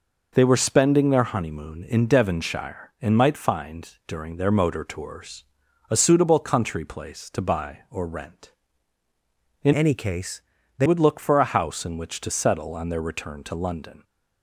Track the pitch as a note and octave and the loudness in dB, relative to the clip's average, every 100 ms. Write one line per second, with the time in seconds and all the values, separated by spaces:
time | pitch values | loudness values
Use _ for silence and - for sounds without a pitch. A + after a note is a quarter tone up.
0 | _ _ _ - B2+ B2+ - D3 C3+ C#3+ | _ _ _ 4 6 4 4 4 6 4
1 | C#3+ C3 A#2+ G#2 D#2+ D2+ D#2 D#2+ F2+ A#2 | 4 2 2 -4 -6 -10 -12 -14 -2 0
2 | A#2 C3+ G2+ E2+ - - C#2 - - _ | 4 4 4 -2 -4 -8 -10 -14 -20 _
3 | G#2 A2 C#3 D3 - F2 D2 E2 - _ | 0 4 4 2 -2 -2 -10 -16 -18 _
4 | - E2 D#2 E2+ F#2+ G#2 F2 D2+ D2+ - | -12 -10 -10 -2 2 4 2 -2 -10 -12
5 | D2 - - - _ _ _ _ _ A2 | -12 -14 -18 -20 _ _ _ _ _ 0
6 | - E3+ E3 D#3 - C3 A2 - D#2 - | 6 6 6 2 2 0 0 -6 -10 -12
7 | D2+ D#2 - - F#2 E2 D2 - _ G2 | -14 -16 -10 -6 -2 -2 -4 -14 _ -8
8 | F2 D#2+ C2+ _ - _ _ _ _ _ | -8 -8 -14 _ -20 _ _ _ _ _
9 | _ _ _ _ _ _ C#3+ C#3+ D#3+ B2 | _ _ _ _ _ _ 0 2 2 0
10 | G#2+ F2 - - _ _ _ - C#3 E3+ | -4 -6 -8 -14 _ _ _ -2 2 4
11 | D3+ - - C#3+ B2+ A2 D#2 - F2 E2 | 2 2 0 2 4 0 -2 -6 -8 -8
12 | E2 - - - A#2+ F2 D#2 E2 E2+ E2+ | -8 -10 -8 -2 0 0 -4 -8 -4 -4
13 | D#2+ - D#2+ D2 C#2 E2 F2+ E2+ C#2+ - | -4 -8 -12 -12 -10 -6 -4 -6 -12 -20
14 | _ _ _ _ | _ _ _ _